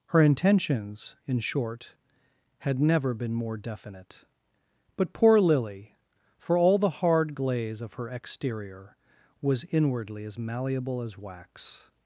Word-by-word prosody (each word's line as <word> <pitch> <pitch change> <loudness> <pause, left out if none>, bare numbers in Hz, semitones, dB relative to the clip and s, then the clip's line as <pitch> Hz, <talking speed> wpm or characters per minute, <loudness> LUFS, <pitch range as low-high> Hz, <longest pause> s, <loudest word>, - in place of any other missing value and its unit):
Her 165 -2 +6
intentions 145 - +2
in 130 -3 -1
short 115 0 -4 0.6
had 135 -2 -2
never 150 -3 +3
been 115 0 -5
more 115 -1 -4
definite; 105 -3 -13 0.7
but 190 -3 -1
poor 225 -1 +7
Lily, 110 - +1 0.4
for 170 - +1
all 180 +3 +6
the 195 -7 0
hard 160 -4 +3
glaze 120 -5 -3
of 115 -4 -10
her 120 -2 -8
exterior, 105 -6 -8 0.4
was 135 -2 0
inwardly 120 -9 -1
as 105 0 -10
malleable 125 +2 -4
as 110 -4 -9
wax. 90 -3 -14
125 Hz, 130 wpm, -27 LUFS, 110-150 Hz, 0.7 s, poor